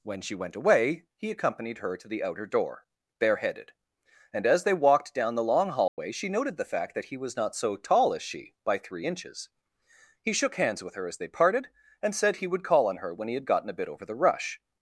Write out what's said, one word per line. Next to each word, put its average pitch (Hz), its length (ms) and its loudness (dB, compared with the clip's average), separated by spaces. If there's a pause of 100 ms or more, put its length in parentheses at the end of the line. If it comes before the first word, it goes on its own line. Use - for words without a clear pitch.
When 98 180 -8
she - 120 -8
went 90 220 -8
away, 143 500 4 (100)
he 214 140 -8
accompanied 117 500 -4
her 92 160 -4
to - 120 -18
the 107 160 -6
outer 92 240 -6
door, 87 400 -2 (320)
bareheaded, 110 540 0 (600)
and 202 140 0
as 175 160 6
they 202 100 2
walked 143 400 6
down 117 220 -2
the 117 80 0
long 147 260 4
hallway 98 420 0
she - 160 -6
noted 226 300 -2
the 101 80 -4
fact 87 300 -4
that 104 100 -4
he - 120 -12
was 127 180 -8
not 110 200 -2
so 107 200 0
tall 208 400 4
as 113 80 -8
she - 400 -12
by 101 160 0
three 87 280 -8
inches. - 440 -8 (760)
He 220 100 -2
shook - 220 0
hands 113 300 0
with 90 100 -12
her 92 140 -6
as 85 80 -10
they 85 120 -8
parted, 202 400 2 (320)
and 208 140 -2
said 208 220 2
he 185 100 -6
would 180 180 -4
call 143 220 6
on 95 120 -2
her 90 140 -6
when 104 140 -8
he 117 80 -4
had 135 120 -6
gotten 82 220 2
a 82 100 -8
bit 90 100 -2
over 76 180 -12
the 107 80 -8
rush. - 460 0 (220)